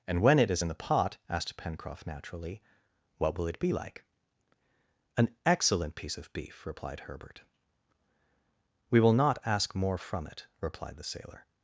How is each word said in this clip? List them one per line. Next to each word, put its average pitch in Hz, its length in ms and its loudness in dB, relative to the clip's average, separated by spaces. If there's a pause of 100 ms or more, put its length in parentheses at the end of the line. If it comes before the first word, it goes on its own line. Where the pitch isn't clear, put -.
"And 87 140 0
when 139 180 6
it 107 120 4
is 87 120 0
in 85 80 0
the 80 60 -4
pot," 104 420 0 (120)
asked - 280 -6
Pencroft 78 500 -10
naturally, 82 560 -10 (560)
"what 80 180 2
will 87 100 -2
it 82 120 -4
be 180 140 0
like?" - 340 -6 (1120)
"An 117 180 2 (120)
excellent 90 480 2
piece - 220 -10
of - 160 -16
beef," - 340 -10
replied 71 340 -10
Herbert. - 420 -16 (1500)
"We 117 100 8
will 113 120 8
not 135 340 4
ask 104 280 -2
more 95 240 0
from 82 280 -8
it," - 200 -18 (140)
replied 69 360 -8
the - 80 -16
sailor. - 420 -14 (160)